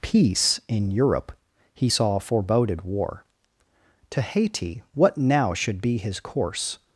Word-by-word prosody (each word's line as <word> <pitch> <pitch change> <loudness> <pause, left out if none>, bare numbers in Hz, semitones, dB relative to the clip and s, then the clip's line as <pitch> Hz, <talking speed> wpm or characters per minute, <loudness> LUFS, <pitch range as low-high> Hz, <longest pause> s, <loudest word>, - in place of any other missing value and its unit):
Peace 150 - +4
in 100 -4 -1
Europe 130 +7 +1 0.4
he 125 - 0
saw 105 -4 +2
foreboded 110 -3 0
war 100 +2 -5 0.9
to - - -1
Hayti. 160 - -2
What 165 0 +4
now 140 +1 +3
should 100 -5 -3
be 120 +2 0
his 105 -3 -6
course? - - -4
115 Hz, 130 wpm, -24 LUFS, 100-135 Hz, 0.9 s, Peace